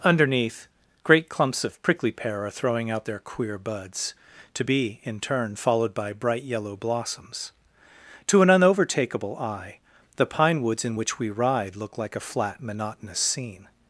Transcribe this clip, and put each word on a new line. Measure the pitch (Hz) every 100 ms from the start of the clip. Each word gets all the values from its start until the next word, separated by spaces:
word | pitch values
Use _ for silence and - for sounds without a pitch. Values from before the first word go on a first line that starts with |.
Underneath, | 185 170 143 131 113 - - _ _ _
great | - 160 160
clumps | - 135 131
of | 113 -
prickly | - 170 117
pear | - 113 104 101
are |
throwing | - 131 117 113
out | 110
their | - 104
queer | - - 110 104
buds, | 101 104 95 - - - - - -
to | -
be, | 127 135 117 110
in | - 107
turn, | - 135 110 104
followed | 131 117 113
by | - 104
bright | 104 120 117
yellow | 135 117 104 101
blossoms. | 113 117 113 - 123 - - _ _ _ _ - - - -
To | 202
an | 185
unovertakable | 185 180 196 170 - 123 107 101 131
eye, | 120 101 92 - _ _ _ -
the | 131
pine | - 156 160
woods | 117 113
in | 123 110
which | 113 -
we | 113
ride | 104 123 131 98 98
look | 107 -
like | 107
a | 104
flat, | - 131 104 92
monotonous | 117 104 107 110 107 92
scene. | - - 120 92 98 _